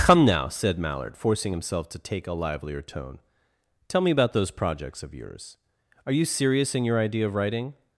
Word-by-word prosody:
"Come 175 -4 +9
now," 85 - +4
said 90 -2 -1
Mallard, 70 -6 -5
forcing 110 -3 0
himself 85 -1 -4
to - - -12
take 100 -4 -7
a 90 - -6
livelier 75 -3 -5
tone, 65 0 -12 0.7
"tell 185 - +3
me 180 -1 +3
about 130 -6 +4
those 100 -6 +1
projects 85 -5 -5
of - - -13
yours. - - -14 0.5
Are 135 - 0
you 160 +4 +3
serious 135 -2 +2
in 130 -3 0
your 115 -1 +2
idea 110 0 0
of 100 - -5
writing?" 115 +7 -2
105 Hz, 195 wpm, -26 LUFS, 85-130 Hz, 0.7 s, Come